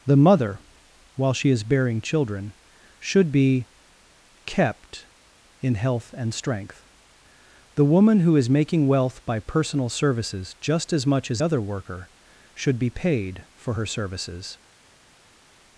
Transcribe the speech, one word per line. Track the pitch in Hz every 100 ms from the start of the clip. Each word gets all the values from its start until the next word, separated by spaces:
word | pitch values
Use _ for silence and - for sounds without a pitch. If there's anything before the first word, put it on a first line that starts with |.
| -
The | 139
mother | 156 196 110 98 - _ _ _ _
while | - 135
she | 123 143
is | 123
bearing | 107 135 127 113
children | - 160 120 101 101 - _ _ - _
should | - 196 170
be | 139 135 131 - _ _ _ _ _ _ _ -
"kept" | - 135 - - - - _ _ _ _ _
in | 131
health | 110 127 120 - -
and | 113
strength; | - - 107 98 - _ _ _ _ _ _ _ - _
the | -
woman | 143 175 214 214
who | 170
is | 151 120
making | 143 151 170 139
wealth | 139 131 - -
by | 110
personal | - 156 151 143 123
services | - 147 117 107 98 92 -
just | - 160 -
as | 165
much | 127 135 -
as | 113
other | 165 147
worker, | 101 101 - 90 92 _ _ _ _ -
should | 147 123
be | 123
paid | - 180 135 95 92 -
for | _ -
her | 107 107
services. | - 98 95 - 87 95 - _ _ _ _ _ _ _ _ _ _ _